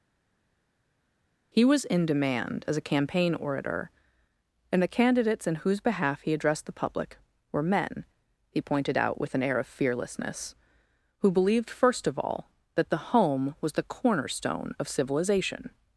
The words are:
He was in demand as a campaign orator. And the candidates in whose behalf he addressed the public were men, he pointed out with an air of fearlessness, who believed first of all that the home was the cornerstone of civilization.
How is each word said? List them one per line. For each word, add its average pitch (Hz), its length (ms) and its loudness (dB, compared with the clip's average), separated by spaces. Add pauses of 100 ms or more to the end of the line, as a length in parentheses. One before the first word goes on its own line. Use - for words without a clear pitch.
(1500)
He 226 120 6
was 277 200 4
in 175 220 2
demand 139 600 0
as 151 100 -2
a - 120 -6
campaign 160 460 2
orator. 139 560 -6 (800)
And 185 100 2
the 175 60 2
candidates 233 600 2
in 160 100 0
whose 202 240 -2
behalf 156 420 -2
he 156 100 0
addressed 151 320 0
the - 140 -14
public - 400 -6 (320)
were 147 100 -2
men, 165 460 -2 (420)
he - 100 -2
pointed 139 380 0
out 113 240 0
with - 140 -6
an 131 80 0
air 131 160 0
of 131 80 -4
fearlessness, - 880 -4 (640)
who 196 120 4
believed 196 380 2
first - 380 2
of 139 100 -2
all - 320 -6 (240)
that 165 160 0
the - 240 -2
home 143 480 2
was 160 120 -2
the - 100 0
cornerstone - 960 -2
of 156 100 -4
civilization. 165 800 -2 (280)